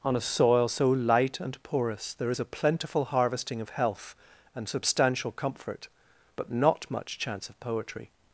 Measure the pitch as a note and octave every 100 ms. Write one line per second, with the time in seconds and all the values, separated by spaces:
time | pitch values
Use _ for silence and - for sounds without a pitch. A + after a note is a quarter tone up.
0 | C#3 B2+ - - B2 A#2+ A#2+ - C3+ C3
1 | A#2 A#2 C3 - D#3 C3 - C#3+ A#2+ G#2
2 | - - B2 B2+ B2 - D3+ D#3+ - D#3
3 | C#3 C3 B2 B2 - A#2 G#2+ - A#2+ G2
4 | - - - - _ B2+ G#2+ C3+ - -
5 | C3 B2 A#2+ - C3+ - - - - _
6 | _ _ _ - - A#2 C#3+ - - A#2+
7 | - - - G2 - - B2 A2+ G#2+ A2+
8 | A2+ _ _